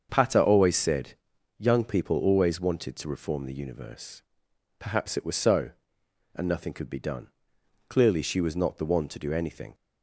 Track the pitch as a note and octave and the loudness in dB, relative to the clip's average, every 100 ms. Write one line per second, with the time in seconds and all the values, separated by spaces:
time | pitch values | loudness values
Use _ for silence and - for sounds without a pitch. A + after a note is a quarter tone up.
0 | _ - A#2+ A2 F2 G#2 F#2 - - D2 | _ 2 4 4 6 6 6 2 -2 -2
1 | B1+ - _ _ _ _ A2 A#2+ A2 G2 | -4 -18 _ _ _ _ 2 2 2 -2
2 | - D#2+ G2 G2 F2 E2+ F2+ E2+ - - | 0 0 2 4 2 0 -4 -4 -8 -10
3 | D#2 C#2 - D2 C2+ C2+ C#2 A1+ A#1 A1 | -10 -8 -6 -6 -6 -8 -10 -10 -14 -14
4 | - - _ _ _ _ _ _ G2+ G#2+ | -18 -18 _ _ _ _ _ _ -2 -2
5 | - - E2 - A#2 F#2 A#1+ _ _ _ | -2 -6 -4 0 2 2 0 _ _ _
6 | _ _ _ - F2+ E2+ F2 - B1 C2+ | _ _ _ -6 -2 -2 -4 -8 -8 -6
7 | D#2 C2 G#1+ _ _ _ _ _ _ C3 | -6 -8 -12 _ _ _ _ _ _ 4
8 | A#2+ F2 D2+ F#2 E2 E2 F2+ - D#2+ E2+ | 4 4 -2 -2 -2 0 -2 -2 -2 0
9 | C#2+ - D2 D#2+ E2 - A1 A1 _ _ | -2 -8 -4 -4 -4 -8 -16 -16 _ _